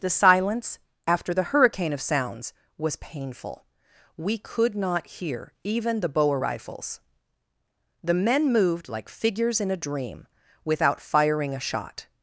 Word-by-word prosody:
The 185 Hz, -, -1 dB
silence, 190 Hz, +5 st, +5 dB, 0.3 s
after 175 Hz, +1 st, +2 dB
the 185 Hz, +1 st, +2 dB
hurricane 195 Hz, -, +4 dB
of 140 Hz, -, -5 dB
sounds, 125 Hz, -6 st, -2 dB, 0.2 s
was 155 Hz, -1 st, -1 dB
painful; 135 Hz, -5 st, -10 dB, 0.5 s
we 200 Hz, +8 st, -2 dB
could 230 Hz, +1 st, 0 dB
not 180 Hz, -4 st, -1 dB
hear 145 Hz, -10 st, -7 dB
even 225 Hz, +2 st, -1 dB
the 175 Hz, -4 st, -1 dB
Boer 145 Hz, -1 st, +2 dB
rifles. 130 Hz, -, -5 dB, 1.0 s
The 170 Hz, +1 st, +2 dB
men 245 Hz, -, +3 dB
moved 175 Hz, -6 st, +2 dB
like 110 Hz, -1 st, -7 dB
figures 230 Hz, +1 st, 0 dB
in 195 Hz, -2 st, -1 dB
a 190 Hz, -, 0 dB
dream, 145 Hz, -, -6 dB, 0.4 s
without 155 Hz, -3 st, +2 dB
firing 150 Hz, -2 st, +2 dB
a 135 Hz, -, -5 dB
shot. -, -, -5 dB
175 Hz, 140 wpm, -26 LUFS, 150-210 Hz, 1.0 s, silence